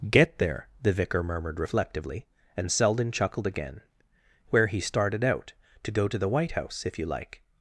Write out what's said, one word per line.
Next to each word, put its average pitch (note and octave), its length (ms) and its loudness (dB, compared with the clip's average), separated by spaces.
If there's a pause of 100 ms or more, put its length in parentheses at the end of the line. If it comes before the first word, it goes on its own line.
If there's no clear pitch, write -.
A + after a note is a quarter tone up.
"Get C3 300 6
there?" E2 280 -2 (140)
the G#2 120 4
vicar F2+ 280 0
murmured E2 380 -4
reflectively, E2 640 -4 (320)
and F2+ 140 -4
Selden A#2 400 2
chuckled G2+ 340 -2
again. D2+ 360 -4 (680)
"Where A2 160 6
he G2 140 -2
started G#2+ 440 0
out G2+ 300 -2 (280)
to - 80 -4
go G#2 160 2
to G2+ 120 -2
the F#2+ 100 0
White D#3 220 0
House, - 340 -6
if - 140 -4
you D#2+ 80 -2
like. C2+ 340 -8 (200)